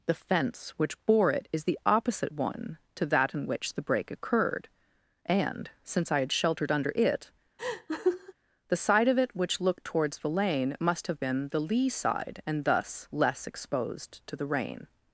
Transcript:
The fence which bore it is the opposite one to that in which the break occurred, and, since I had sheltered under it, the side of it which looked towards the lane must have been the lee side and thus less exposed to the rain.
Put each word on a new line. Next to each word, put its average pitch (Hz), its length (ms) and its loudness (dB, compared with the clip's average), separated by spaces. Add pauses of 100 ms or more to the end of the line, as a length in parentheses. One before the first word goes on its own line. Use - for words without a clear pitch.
The 165 80 2
fence - 580 0
which - 340 -2
bore 214 260 6
it - 220 -2
is 156 100 -2
the - 220 0
opposite 214 480 2
one 147 460 -4 (180)
to 170 120 0
that 139 260 4
in 143 120 -2
which - 280 -4
the - 80 -4
break 123 300 0
occurred, - 580 -2 (560)
and, - 440 0 (140)
since - 280 -2
I 147 100 2
had 131 100 -2
sheltered 160 400 0
under 143 240 0
it, - 360 0 (1400)
the 180 80 2
side 220 320 4
of 254 100 4
it 254 180 0
which 180 240 -2
looked 180 240 0
towards 151 360 -2
the 151 100 -2
lane 156 500 0
must 170 280 0
have 160 140 -4
been 131 300 -2
the 156 120 0
lee 226 280 0
side - 580 -4
and 151 180 -2
thus - 460 0
less 143 360 0
exposed - 800 -6
to - 100 -8
the 143 100 -4
rain. 127 420 -4 (260)